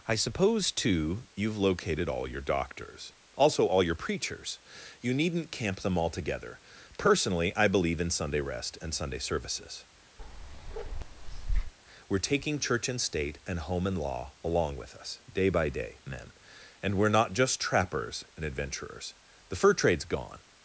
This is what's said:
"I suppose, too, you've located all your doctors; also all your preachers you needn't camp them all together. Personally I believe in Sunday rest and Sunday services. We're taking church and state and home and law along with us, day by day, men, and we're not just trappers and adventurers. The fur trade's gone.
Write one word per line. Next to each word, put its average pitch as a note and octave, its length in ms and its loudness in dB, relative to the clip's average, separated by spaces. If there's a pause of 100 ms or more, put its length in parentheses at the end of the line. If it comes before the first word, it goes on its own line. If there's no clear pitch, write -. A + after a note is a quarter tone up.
"I A2+ 80 2
suppose, F#3 560 2
too, F2+ 640 0
you've G#2+ 220 -2
located F2+ 520 2
all C2 180 -2
your B1+ 140 -8
doctors; - 720 -4 (240)
also C#3 300 6
all F#2 160 6
your E2 100 2
preachers - 640 -6 (420)
you B2 140 -2
needn't E3 380 0
camp G2+ 300 -4
them F#2 140 2
all E2+ 140 2
together. C2 500 -6 (380)
Personally G2 580 4
I G#2+ 120 6
believe E2+ 340 4
in E2+ 80 0
Sunday D2 320 0
rest C2 400 -6
and D#2+ 140 -6
Sunday C#2+ 240 -4
services. - 680 -6 (2250)
We're G2 120 2
taking C#3+ 400 0
church A#2+ 280 0
and B2+ 140 -2
state D2+ 460 -2
and F2+ 140 -2
home F2+ 260 0
and F#2+ 100 0
law C2+ 380 -4 (100)
along E2 320 2
with - 180 -12
us, - 280 -14 (100)
day F#2+ 160 4
by E2 220 2
day, B1+ 340 -8
men, B1+ 280 -12 (500)
and G2 160 0
we're G#2+ 100 6
not G#2+ 240 4
just B2+ 260 2
trappers D#2 680 0 (120)
and D#2+ 80 -6
adventurers. C#2 680 -8 (340)
The - 60 -6
fur G3 180 6
trade's F#2+ 320 4
gone. A#1+ 360 -6 (240)